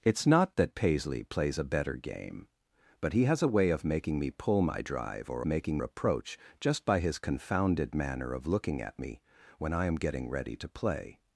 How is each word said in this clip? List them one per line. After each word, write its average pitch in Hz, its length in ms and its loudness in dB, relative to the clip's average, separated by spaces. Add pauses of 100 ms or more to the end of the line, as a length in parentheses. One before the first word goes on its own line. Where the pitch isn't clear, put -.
It's - 220 2
not 165 300 6
that 82 180 4
Paisley 71 500 0
plays 73 360 -2
a 76 40 -2
better 71 300 -2
game, 50 540 -10 (540)
but 80 120 0
he 120 120 6
has 151 180 2
a 156 40 2
way 104 220 6
of 80 160 2
making 78 320 0
me 71 140 0
pull 101 320 2
my 76 180 0
drive 57 480 -6
or 62 160 -4
making 78 360 0
approach - 560 -2 (220)
just 147 240 0
by 98 160 2
his 82 180 0
confounded 80 760 0
manner 65 380 -4
of 65 120 -8
looking 82 360 -2
at - 180 -10
me 65 220 -10 (360)
when 80 140 -4
I 85 140 0
am 82 100 0
getting 69 340 -4
ready 60 280 -6
to 78 100 -12
play. 71 540 -6 (140)